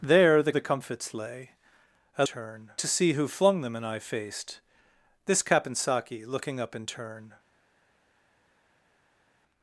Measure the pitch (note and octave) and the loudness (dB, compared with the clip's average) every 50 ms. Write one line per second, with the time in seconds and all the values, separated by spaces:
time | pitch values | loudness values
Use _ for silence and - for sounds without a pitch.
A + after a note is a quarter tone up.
0 | - C3+ D#3+ F#3 F#3 E3 D#3 D3+ D3 D3+ C#3+ C#3+ - - D3 C3+ - - B2+ - | 4 6 8 8 10 8 8 6 6 4 2 0 2 2 -2 -2 -2 -8 -10 -10
1 | - - - A2+ G#2+ A#2 A#2+ B2+ C3 - _ _ _ _ _ _ _ _ _ _ | -8 -10 -8 -8 -8 -8 -10 -14 -16 -18 _ _ _ _ _ _ _ _ _ _
2 | _ _ _ - C#3 C3+ - B2 A2+ A2 A2 A2 A2 A2 - - - - - - | _ _ _ -2 -2 0 -2 -8 -12 -12 -14 -16 -20 -14 -10 -8 -4 -4 0 2
3 | F#3 E3+ C#3+ C#3+ D3 C3 - - F#3+ G3 G3 F3+ C3+ A#2+ A2+ A2+ A2+ A2+ A2 A2 | 2 2 2 2 -2 -2 0 4 4 4 4 4 -4 -6 -6 -6 -6 -6 -8 -8
4 | - - - A2+ G#2 G#2 F#2+ - - - - - _ _ _ _ _ _ _ _ | -8 -6 -6 -6 -6 -6 -10 -12 -12 -12 -16 -20 _ _ _ _ _ _ _ _
5 | _ _ _ _ _ - F#3+ - - - E3+ D3+ - C#3 B2 - - D3 C3 A#2+ | _ _ _ _ _ 0 0 0 2 4 2 2 2 0 -6 -4 -2 0 0 -2
6 | - - B2 A2 A2 A#2+ C3 C3 - D3+ C3+ B2+ A#2 - - A#2 A2 - - - | -2 -6 -12 -12 -10 -6 -8 -6 -6 -6 -6 -6 -8 -8 -8 -10 -10 -10 -10 -10
7 | A#2 A2 A2 A2 A2 A2 G#2+ _ _ _ _ _ _ _ _ _ _ _ _ _ | -12 -12 -14 -16 -18 -20 -20 _ _ _ _ _ _ _ _ _ _ _ _ _
8 | _ _ _ _ _ _ _ _ _ _ _ _ _ _ _ _ _ _ _ _ | _ _ _ _ _ _ _ _ _ _ _ _ _ _ _ _ _ _ _ _
9 | _ _ _ _ _ _ _ _ _ _ _ _ | _ _ _ _ _ _ _ _ _ _ _ _